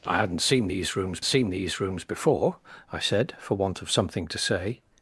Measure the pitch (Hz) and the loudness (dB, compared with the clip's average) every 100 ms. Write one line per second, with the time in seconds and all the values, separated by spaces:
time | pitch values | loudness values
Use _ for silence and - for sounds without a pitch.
0 | 95 87 101 87 - 131 98 92 90 - | 2 2 2 2 2 2 2 -2 -2 -2
1 | 92 85 - 135 110 92 92 - 98 92 | -4 -4 2 2 2 0 -4 -2 -4 -4
2 | - - 160 95 127 - - - - - | -6 0 2 4 2 -2 -18 -20 -10 -4
3 | - 101 160 - - 101 95 90 - - | 0 2 0 -4 -4 0 0 -2 0 0
4 | 95 104 82 - - 98 95 127 _ _ | 2 -2 -4 -4 0 0 -2 -6 _ _